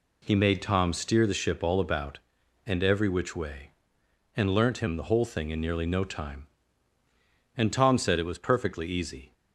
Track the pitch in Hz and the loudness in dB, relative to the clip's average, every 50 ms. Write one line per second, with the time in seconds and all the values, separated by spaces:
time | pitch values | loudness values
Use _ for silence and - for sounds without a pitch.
0 | _ _ _ _ _ - 107 98 104 101 98 92 - - 104 92 90 87 82 - | _ _ _ _ _ 2 4 4 6 4 4 2 0 2 2 4 4 2 0 -4
1 | - - 113 113 113 101 92 - - - 82 - - 85 90 98 90 78 85 73 | -2 2 2 2 4 2 0 -2 -2 -2 -2 0 0 0 0 0 0 0 -2 -4
2 | 71 71 - - _ _ _ _ _ _ _ _ _ - 95 87 95 95 101 101 | -4 -8 -12 -16 _ _ _ _ _ _ _ _ _ -4 -2 2 4 2 4 4
3 | 107 101 90 90 85 - - 90 80 73 73 71 71 - _ _ _ _ _ _ | 2 0 0 0 -2 -4 -6 -8 -8 -8 -10 -14 -16 -20 _ _ _ _ _ _
4 | _ _ _ _ _ _ _ - 104 95 95 107 113 127 113 - 117 90 82 78 | _ _ _ _ _ _ _ 0 0 2 4 2 2 2 0 -2 -4 -4 -4 -4
5 | 71 - 110 117 120 117 - 82 78 78 80 80 80 82 85 82 82 85 90 92 | 0 0 2 2 2 0 -4 -6 -4 -4 -4 -2 -2 -2 -2 -2 -2 0 0 -2
6 | 95 95 - - 76 73 71 69 71 _ _ _ _ _ _ _ _ _ _ _ | -2 -4 -6 -8 -8 -8 -10 -14 -16 _ _ _ _ _ _ _ _ _ _ _
7 | _ _ _ _ _ _ _ _ _ _ _ - 113 107 - 131 131 135 127 117 | _ _ _ _ _ _ _ _ _ _ _ -2 -2 0 2 4 4 4 4 2
8 | - - 87 82 82 87 85 - - - 127 120 - 92 - - 82 85 92 90 | 2 2 0 0 0 -4 -6 -8 0 0 0 2 2 -4 -4 -4 -6 -4 -2 -4
9 | 85 80 71 65 67 - _ _ _ _ | -4 -6 -10 -16 -18 -20 _ _ _ _